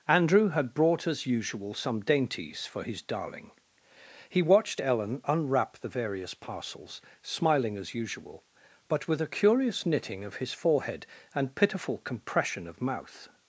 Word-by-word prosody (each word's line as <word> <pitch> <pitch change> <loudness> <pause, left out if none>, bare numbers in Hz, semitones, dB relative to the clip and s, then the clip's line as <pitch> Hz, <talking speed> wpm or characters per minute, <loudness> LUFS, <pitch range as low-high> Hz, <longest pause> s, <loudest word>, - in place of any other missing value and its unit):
Andrew 190 +5 +7
had 145 -8 -1
brought 165 +3 +3
as 160 -3 -1
usual 110 -4 -2
some 115 -2 -2
dainties 130 +2 0
for - - -7
his - - -7
darling. - - -7 0.8
He 180 - +3
watched 195 +6 +5
Ellen 125 0 0
unwrap 145 -3 +1
the - - -7
various 100 -7 -4
parcels, - - -10 0.2
smiling 135 -11 +1
as 95 -3 -8
usual, 115 -3 -7 0.5
but 150 0 -1
with 160 -1 +1
a 155 - -1
curious 230 +1 +3
knitting 140 - -1
of 100 - -10
his - - -4
forehead - - 0 0.3
and 135 -2 -2
pitiful 200 -2 +1
compression 85 - -2
of 85 - -15
mouth. - - -5
140 Hz, 145 wpm, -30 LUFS, 110-165 Hz, 0.8 s, Andrew